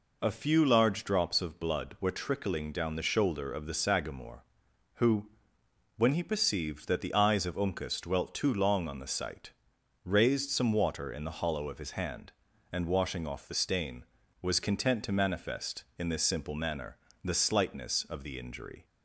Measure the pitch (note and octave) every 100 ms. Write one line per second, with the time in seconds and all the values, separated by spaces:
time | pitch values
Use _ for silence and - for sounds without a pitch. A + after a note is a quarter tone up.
0 | _ _ A2+ - D3 D#3+ D3 A2+ A2+ G2+
1 | - G2 E2+ - F2 - E2 D2+ C2 -
2 | F#2 - - C3+ G#2 D#2+ D2+ D#2 D#2+ D#2
3 | E2 A2 G2 D2 C#2 C#2 D2+ - - F#2+
4 | D#2 C2+ A#1 A1+ _ _ _ _ _ -
5 | A#2+ G#2+ G#2 _ _ _ _ _ _ -
6 | B2 D#3 E3+ G#3 - F#2+ D#2 D2 - F2+
7 | F#2 G#2 G#2 G#2 F2 E2+ G2+ E2+ C2 -
8 | E2+ F#2 D#2+ - C#3+ G2+ G2 G2+ E2 C2+
9 | C2+ - A1 G1+ - _ _ _ _ _
10 | F#2 G2+ A#2 C#3 C#3 - B2 G#2+ E2+ D2
11 | C#2 B1 D#2 - F2 D2+ D2 C#2+ D2 -
12 | E2 A#1 - _ _ _ _ F2+ E2+ F#2
13 | F2+ F2+ D#2 C#2 - - - F#2 D2+ B1
14 | - _ _ _ F2+ F2+ - G2+ C3 A#2
15 | - G2 G2 E2 - A1+ - - - -
16 | E2+ D#2+ - E2+ D2 D2+ D#2+ D2 A1+ -
17 | _ _ F2+ E2 - G#2+ F#2+ C#2 A#1+ -
18 | - D#2 C#2 B1+ B1 A#1+ G1+ G1+ _ _